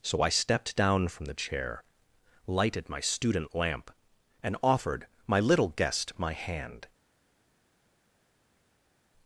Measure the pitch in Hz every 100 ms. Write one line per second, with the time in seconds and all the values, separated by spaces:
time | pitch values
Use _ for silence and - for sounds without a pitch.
0 | - 76 80 - - 113 - - 98 98
1 | 87 - 71 - - 67 64 58 _ _
2 | _ _ _ _ - 92 107 95 78 71
3 | - - 120 98 76 85 85 65 - _
4 | _ _ _ _ 110 110 131 131 - 69
5 | - _ - 98 110 170 98 - 80 -
6 | - - 85 80 - 80 62 58 - _
7 | _ _ _ _ _ _ _ _ _ _
8 | _ _ _ _ _ _ _ _ _ _
9 | _ _